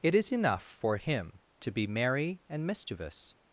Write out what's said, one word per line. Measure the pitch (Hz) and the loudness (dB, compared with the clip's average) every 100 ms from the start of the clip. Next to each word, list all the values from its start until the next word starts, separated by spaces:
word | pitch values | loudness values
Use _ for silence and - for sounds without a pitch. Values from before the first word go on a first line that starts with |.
It | 165 | 6
is | 196 214 | 4 2
enough | 247 180 92 | 2 2 2
for | - - 110 | -4 -2 0
him | 104 - 135 82 - _ _ | 0 0 -2 -2 -14 _ _
to | - | -4
be | 104 104 | -2 0
merry | 107 123 135 156 185 _ | 0 2 2 -2 -6 _
and | 151 | -4
mischievous. | 165 202 - 87 80 - - - _ | -2 -2 -4 -6 -8 -8 -10 -10 _